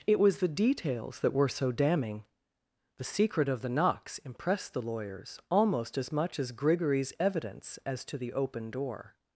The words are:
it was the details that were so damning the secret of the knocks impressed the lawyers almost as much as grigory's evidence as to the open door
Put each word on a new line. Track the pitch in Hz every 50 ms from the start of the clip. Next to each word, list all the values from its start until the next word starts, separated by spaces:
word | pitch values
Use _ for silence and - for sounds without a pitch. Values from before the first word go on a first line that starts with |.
| _
it | - 208 -
was | 202 202 175 -
the | 190
details | 170 147 170 208 247 277 - - 156 123 117 110 120 123 -
that | - 127 -
were | 135 143 127
so | - - 139 127
damning | 120 113 143 147 175 165 123 110 107 107 - _ _ _ _ _ _ _ _ _ _ _ _ _ _
the | _ -
secret | - - - 214 214 - 165 143
of | 139 135 117
the | 110 120
knocks | 123 143 185 170 101 - _ - - -
impressed | _ 127 120 - - - - 202 - - -
the | 131
lawyers | 113 117 113 110 107 101 95 92 98 - - - _ _
almost | 180 196 220 220 165 120 117 - -
as | 135 127 -
much | 156 147 160 180 - -
as | 131 123
grigory's | 120 110 139 151 170 170 175 147 139 135 135 131 - _
evidence | 170 196 185 170 - 101 - 60 - - - - _
as | - 131 123 -
to | - -
the | 123 123 120 -
open | 135 139 131 - 117 113 113
door | 110 127 143 131 107 98 - - _ _ _ _ _